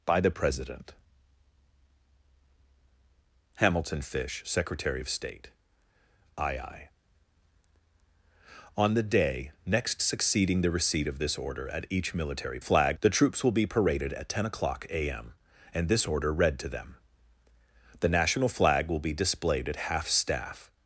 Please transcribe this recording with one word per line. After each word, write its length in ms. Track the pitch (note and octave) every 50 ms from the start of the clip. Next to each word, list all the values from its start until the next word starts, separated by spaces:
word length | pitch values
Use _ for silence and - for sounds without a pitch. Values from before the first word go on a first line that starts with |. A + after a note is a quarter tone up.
| _
By 160 | - E2+ F#2
the 120 | F2+ F#2
President: 640 | E2 - - D2 C2 C2 C2+ C#2 - - - - - - _ _ _ _ _ _ _ _ _ _ _ _ _ _ _ _ _ _ _ _ _ _ _ _ _ _ _ _ _ _ _ _ _ _ _ _ _ _ _ _ _ _ _ _ _ _ _ _ _ _ _
HAMILTON 440 | - A2+ G2 F2 E2+ D#2 - D#2+ D2+
FISH, 400 | C#2+ - - C2+ B1+ - - - -
Secretary 520 | - - F2+ E2 - D#2+ D2 - D2+ C2 C2
of 80 | B1
State. 440 | - - - - A#1+ G1+ G1+ - - _ _ _ _ _ _ _ _ _ _ _ _ _ _ _ _ _
I 220 | - D2 C#2+ C2+
I. 320 | C2 C2 - - - - - _ _ _ _ _ _ _ _ _ _ _ _ _ _ _ _ _ _ _ _ _ _ _ _ _ _ _ _ _ _ - - - - - - -
On 200 | - G#2 G#2+ G#2+
the 80 | A#2 A2
day 480 | G#2 A#2 G2+ D#2+ C#2 C2 B1+ C2 D2 - _ _
next 380 | F2 G2 A#2 - - - -
succeeding 600 | - - - A2+ - - - G#2+ G2 F2+ F2+ F#2
the 100 | F2 F2
receipt 360 | E2 E2 - - - D#2 D2
of 120 | D2+ C2+ C#2
this 180 | D2+ D2 -
order 320 | - C2 C#2 C2 B1+ C2+ C2+
at 160 | D2 E2 - -
each 240 | F#2 F#2 F2 - -
military 440 | F2 D#2+ C#2+ C#2 - - B1+ B1 B1+
flag 400 | - - F#2 D#2 C#2+ C#2+ C#2+ -
the 100 | - G#2
troops 340 | E2+ - D3 B2 - - -
will 80 | B2+
be 140 | G2 A2+ A2
paraded 480 | - - A#2+ G2 E2+ D2 C#2 C2+ C#2 -
at 160 | - - -
ten 160 | - A2 G#2
o'clock 400 | A2 - - - C#2 C2 - - -
a. 180 | E2+ D#2+ D2+ C#2+
m. 240 | B1+ A1 A1+ A1+ - _ _ _ _ - - - -
and 140 | E2+ E2+
this 180 | E2 - - -
order 260 | E2 D#2 D2 C#2 D2+
read 280 | D#2 D#2+ F2 D#2+ C#2 C2
to 80 | -
them. 300 | C#2 B1 A#1+ B1 - - - _ _ _ _ _ _ _ _ _ _ _ _ _ _ _ - _ - - -
The 80 | -
national 400 | E2+ E2+ E2+ E2 - - C3 C3
flag 400 | A#2+ - - F2+ D#2 C#2+ C#2+ D2+
will 120 | D#2+ E2+ D#2
be 140 | D#2 D#2+ D2+
displayed 540 | D2+ G2 - - - - E2 D2 C2 B1
at 200 | C2+ D2+ - -
half 200 | - D#2+ D#2 D2+
staff. 640 | - - - - - D2+ C2 - - - - - _ _ _ _